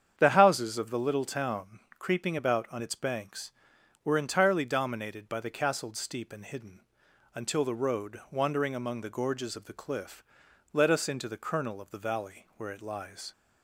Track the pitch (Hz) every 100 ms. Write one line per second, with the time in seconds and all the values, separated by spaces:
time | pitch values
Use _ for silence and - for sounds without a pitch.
0 | _ _ 151 170 196 143 113 110 110 120
1 | 131 139 127 139 135 101 95 110 _ -
2 | - 180 180 160 127 117 - 120 113 -
3 | 135 117 98 - - _ _ _ _ _
4 | 151 151 143 185 190 185 127 135 131 113
5 | 107 104 107 113 113 - 143 131 117 110
6 | - 127 113 107 104 135 107 92 _ _
7 | _ _ _ 123 120 156 131 117 135 113
8 | 104 110 - 135 143 143 139 131 123 120
9 | 104 120 131 131 120 110 104 - - 127
10 | 92 - _ - - _ _ 147 151 160
11 | - 135 117 107 - 160 127 101 98 107
12 | 110 113 98 95 _ _ 107 98 107 104
13 | 95 104 - _ _ _